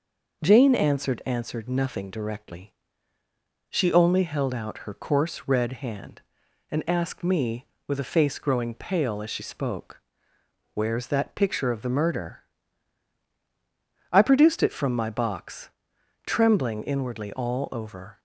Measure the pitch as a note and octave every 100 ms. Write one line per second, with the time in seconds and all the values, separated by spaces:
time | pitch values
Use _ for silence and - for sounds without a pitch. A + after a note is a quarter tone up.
0 | _ _ _ _ D#3 G#3+ C4+ B3+ D3+ C#3+
1 | - A#2+ - A#2+ A#2 A#2 A2+ C3 C3+ G#2+
2 | G2 A2 G#2+ G#2 - F2 G2 _ _ _
3 | _ _ _ _ _ _ _ - F3+ F3
4 | E3+ F#3 E3+ D3 C3+ B2 A2 - - G2+
5 | - C#3 E3 - - C3 A#2+ B2 C3 G2+
6 | - - _ _ _ _ _ D#3 - F3
7 | E3+ - F3 F3+ A#2+ A#2 _ _ - C#3
8 | C3+ E3+ D3 - - B2+ A#2 A2+ - F#3
9 | C3 G#2 A2 - - - C3 F#2+ _ -
10 | _ _ _ _ _ _ _ - A2 A#2
11 | - C#3 - - G3 - B2+ A2+ B2 C3
12 | E3 C3+ E2 A#2+ _ _ _ _ _ _
13 | _ _ _ _ _ _ _ _ _ _
14 | _ F#3 A3 C4+ D#4 - D3 - C3+ A#2+
15 | A2 A2 A2+ F#2 - - - _ _ _
16 | _ _ - - A3+ G#3 B2+ G#2+ - C#3
17 | B2+ A2 G#2 - A#2+ B2+ - A#2 A2 F#2+
18 | F#2+ -